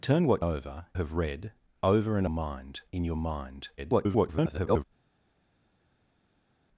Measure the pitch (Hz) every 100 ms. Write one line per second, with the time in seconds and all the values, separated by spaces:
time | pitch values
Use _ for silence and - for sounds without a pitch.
0 | - 156 160 101 85 76 69 71 82 98
1 | 78 80 78 71 104 _ _ _ 92 107
2 | 107 107 92 82 76 67 67 - _ 90
3 | 85 80 82 76 67 67 - - 71 110
4 | 101 101 90 - 160 - 90 80 - _
5 | _ _ _ _ _ _ _ _ _ _
6 | _ _ _ _ _ _ _